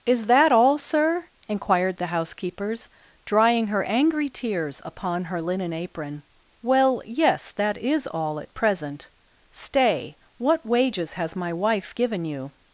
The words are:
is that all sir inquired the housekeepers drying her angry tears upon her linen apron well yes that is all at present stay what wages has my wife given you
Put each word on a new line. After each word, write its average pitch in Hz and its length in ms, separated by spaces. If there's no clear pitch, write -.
is 233 180
that 277 260
all 262 280
sir 320 460
inquired 185 500
the 175 100
housekeepers 180 840
drying 226 440
her 202 160
angry 294 460
tears 175 540
upon 175 420
her 175 160
linen 175 320
apron 156 500
well 262 420
yes 240 460
that 208 260
is 214 300
all 156 320
at - 160
present 156 540
stay 208 680
what 311 280
wages 233 480
has 165 220
my 175 180
wife 196 420
given 220 300
you 139 280